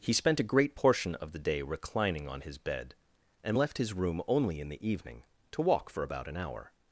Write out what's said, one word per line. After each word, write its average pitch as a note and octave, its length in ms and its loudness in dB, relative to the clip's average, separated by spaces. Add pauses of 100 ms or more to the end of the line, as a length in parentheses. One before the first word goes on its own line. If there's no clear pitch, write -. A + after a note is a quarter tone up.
He A#2+ 100 0
spent D#3 260 4
a A#2 140 0
great C#3+ 220 4
portion A#2+ 440 4
of D#2+ 160 -8
the D#2 100 -8
day D2+ 180 2
reclining D#2 680 -2
on C#2 140 -8
his C#2+ 140 -10
bed, B1+ 380 -6 (480)
and A2 160 2
left C#3+ 220 0
his A2 140 0
room F2 340 0
only A2 320 2
in D2 100 -8
the F2 180 -6
evening, A#1+ 360 -4 (260)
to - 120 -4
walk E3+ 280 2
for D2+ 140 -4
about C2+ 240 -6
an D#2 100 -6
hour. B1 340 -8 (200)